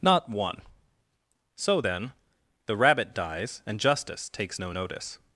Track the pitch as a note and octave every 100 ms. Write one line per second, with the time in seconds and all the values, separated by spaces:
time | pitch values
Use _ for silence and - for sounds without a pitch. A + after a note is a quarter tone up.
0 | F#3+ F3+ - G#2 F#2 - - - _ _
1 | _ _ _ _ _ - - F#3+ G#2+ F2+
2 | B2 - _ _ _ _ - G#2 C3+ C#3
3 | G2+ G2 E2 D#2+ A#2 - - A2 C#3 C#3+
4 | - - - - G2 - F#2 F2 F#2 -
5 | - - _